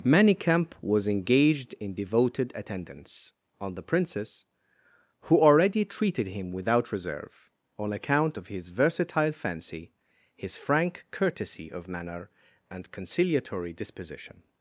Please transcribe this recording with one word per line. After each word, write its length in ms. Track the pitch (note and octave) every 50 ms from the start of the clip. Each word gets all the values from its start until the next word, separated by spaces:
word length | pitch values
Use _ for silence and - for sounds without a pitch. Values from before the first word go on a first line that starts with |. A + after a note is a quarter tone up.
| -
Manicamp 680 | B2+ D3 F#3 G#3+ G#3+ F#3+ - - E3+ E3 E3+ E3 - - -
was 260 | - G2 G#2 G#2+ G2
engaged 640 | G#2 G#2 G2+ F2+ G#2 B2 C3+ C#3+ D3+ D#3 C#3 B2+ _ - _
in 160 | G#2+ G2 F#2
devoted 600 | F#2 G2+ F#2 G#2+ A#2 B2+ B2 - - B2+ B2+ -
attendance 800 | - G2+ - G#2 F#2 F2 - C#2+ D2 - - - - - - _ _ _ _ _ _
on 160 | G2 G2 F#2
the 60 | F#2
princess, 640 | F2 - E3 F3+ F3+ - - G#2 G#2+ - - - - _ _ _ _ _ _ _ _ _ _ _ _ _ _ _
who 200 | - - D#3+ D3+
already 420 | D#3+ D3+ D3 D#3 F3+ G3 F#3+ G#3+ G#3
treated 440 | - - - G#3+ G3+ - - G#2+
him 260 | F#2+ F#2+ G2+ F#2 F2+ F2+
without 380 | F#2 F#2 A2+ A#2 A#2+ A#2+ -
reserve, 580 | - G2 F2 F2 D2 D2 - - _ _ _ _ _ _ _ _ _
on 140 | - G#2+ G#2
account 460 | G#2 - - - C#3+ D3 D#3 D#3+ D3+
of 120 | G#2+ F2+
his 220 | - G2+ F#2 E2+ F2
versatile 600 | F2+ G#2+ C3+ E3+ E3 - E3+ E3 - D#3+ D3+ D#3
fancy, 600 | D3+ - - G#2+ E2+ D#2+ - - - E2 E2 - _ _ _ _ _ _ _ _ _
his 200 | _ - F#2+ -
frank 500 | - - - C#3+ D#3 E3+ F3+ F3 - - _
courtesy 600 | - - F#3+ F3 E3+ - G#2 - - - D#2+ D#2+
of 160 | D2+ F2 F2
manner, 420 | F#2 F2+ F2 E2+ E2+ E2+ F2 F2+ _ _ _ _ _ _ _ _ _
and 220 | F#2+ F#2 F2+ -
conciliatory 800 | - - F#2+ - - - F3+ F3+ D#3+ C3 - - - F#2 F2 F2 E2
disposition. 720 | - G#2 - _ - F#2 D#2+ D2 - - - - F2+ _ _ _ _